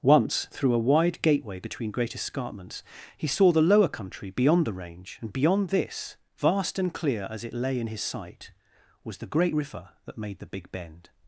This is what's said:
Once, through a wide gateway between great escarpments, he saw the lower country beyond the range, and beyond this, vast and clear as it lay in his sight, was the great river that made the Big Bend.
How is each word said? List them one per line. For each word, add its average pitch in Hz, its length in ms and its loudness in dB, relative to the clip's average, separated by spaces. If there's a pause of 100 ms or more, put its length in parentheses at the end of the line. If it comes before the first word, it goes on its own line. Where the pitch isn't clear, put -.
Once, 131 460 4
through 127 240 2
a 117 120 2
wide 160 360 2
gateway 113 380 0
between 110 320 -6
great 120 240 -2
escarpments, 110 680 -8 (340)
he - 120 -4
saw 185 240 6
the 156 100 4
lower 190 260 6
country 95 440 -8
beyond 143 340 4
the 113 80 -2
range, 90 480 -10
and 110 100 -6
beyond 175 380 2
this, - 460 -4 (220)
vast 185 420 0
and 185 120 0
clear 113 380 -2
as 110 140 -8
it 117 100 -8
lay 127 260 -2
in 117 60 -2
his 110 160 -6
sight, - 500 -10 (520)
was 110 160 -10
the 113 80 -8
great 165 280 0
river 139 360 -4 (160)
that - 120 -12
made 104 220 -8
the 98 80 -12
Big 95 240 -10
Bend. 85 380 -12 (200)